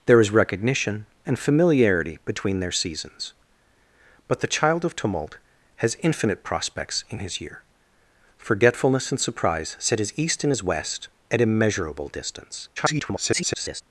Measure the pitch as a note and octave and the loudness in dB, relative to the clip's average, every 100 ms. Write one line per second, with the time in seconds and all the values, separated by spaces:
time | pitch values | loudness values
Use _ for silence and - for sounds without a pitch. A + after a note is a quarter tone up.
0 | - A#2+ G#2 G#2+ G2 F#2+ A#2 C3 - G#2 | 8 8 8 4 4 0 -2 -2 -2 -6
1 | G#2+ _ - B2+ - D3 F3 C#3+ A2 F2 | -10 _ -4 -2 2 4 4 6 6 4
2 | D#2+ D2+ - G#2 G2+ F#2+ F2+ - F2+ D2+ | 0 -8 -8 -4 -2 -2 -2 -4 -4 -6
3 | - - - _ _ _ _ _ _ _ | -12 -12 -12 _ _ _ _ _ _ _
4 | _ _ - - - - D3+ E3+ E3+ - | _ _ -4 -2 -2 0 0 0 -2 -4
5 | G#2+ F2 D2+ - _ _ _ _ A#2 - | -4 -2 -6 -12 _ _ _ _ -2 0
6 | E3+ D3+ A2 F2+ - E2 - - D2 - | -2 0 -2 -2 -4 -4 -4 -8 -8 -8
7 | - F2+ F#2 - D#2+ - _ _ _ _ | -8 -10 -8 -10 -12 -14 _ _ _ _
8 | _ _ _ _ - G#2 A#2+ - C#3 C3 | _ _ _ _ -2 6 6 6 0 2
9 | - C3+ - - G2 D#2+ D#2+ - - A2 | -2 -4 -4 -2 -2 -2 -6 -6 -2 -2
10 | G2+ - D#3+ - D3 C3 F#2 D#2 - - | -2 -4 -4 -2 -2 0 -2 -2 -4 -10
11 | - _ _ - A#2 A2 A2 G2+ D#2+ D2 | -14 _ _ 0 2 4 2 0 -6 -8
12 | C#2+ - - - - - - - - D#3 | -10 -10 -12 -14 -16 -16 -14 -4 -2 -2
13 | - G2 - A2+ F2+ - - D2 _ | -4 -6 -2 -2 -2 -4 -8 -10 _